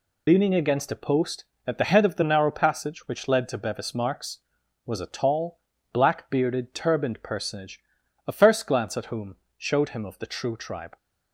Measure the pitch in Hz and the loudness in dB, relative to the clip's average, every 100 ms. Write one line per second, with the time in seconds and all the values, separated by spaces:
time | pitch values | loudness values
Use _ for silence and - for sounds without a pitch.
0 | _ _ - 190 202 185 147 139 - 139 | _ _ 4 4 4 2 0 -2 -4 -8
1 | - 147 170 - _ _ - 120 120 196 | 0 0 0 -6 _ _ -8 -4 4 4
2 | 208 170 156 156 151 - 156 - 151 156 | 4 0 2 4 2 2 0 0 -10 -10
3 | - 123 - 131 120 101 110 104 - 120 | -10 -8 0 0 0 -6 -6 -6 -6 -2
4 | 123 147 - - _ _ _ _ - 104 | -2 -4 -10 -14 _ _ _ _ -8 -6
5 | 85 - 135 156 170 _ _ _ _ 120 | -6 -2 0 0 -4 _ _ _ _ 2
6 | 139 - _ 135 127 127 123 - 165 156 | 2 2 _ 0 0 -2 -6 -4 0 0
7 | 139 107 - 104 - 101 95 - _ _ | -2 -6 -6 -6 -6 -10 -14 -18 _ _
8 | _ _ - - 214 214 - 131 110 - | _ _ -10 6 6 6 0 0 0 -6
9 | - 113 101 95 _ _ - 143 147 120 | -6 -8 -8 -16 _ _ -2 0 0 -4
10 | 101 - - - 120 113 - 90 85 - | -8 -10 -12 -6 -6 -6 -10 -10 -10 -18
11 | _ _ _ | _ _ _